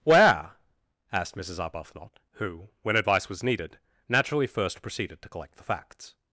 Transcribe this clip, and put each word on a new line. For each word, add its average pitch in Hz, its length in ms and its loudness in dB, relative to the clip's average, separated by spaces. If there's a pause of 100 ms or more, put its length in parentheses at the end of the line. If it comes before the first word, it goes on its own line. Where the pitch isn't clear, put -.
"Where?" 151 500 6 (580)
asked 90 240 -4
Missus 87 240 -8
Arbuthnot, 80 540 -10 (240)
who, 92 320 -10 (120)
when 107 140 -2
advice 101 340 2
was 95 140 -8
needed, 110 340 -4 (320)
naturally 135 380 0
first 98 340 -4
proceeded - 400 -10
to - 80 -20
collect - 280 -14
the - 120 -14
facts. - 480 -10 (180)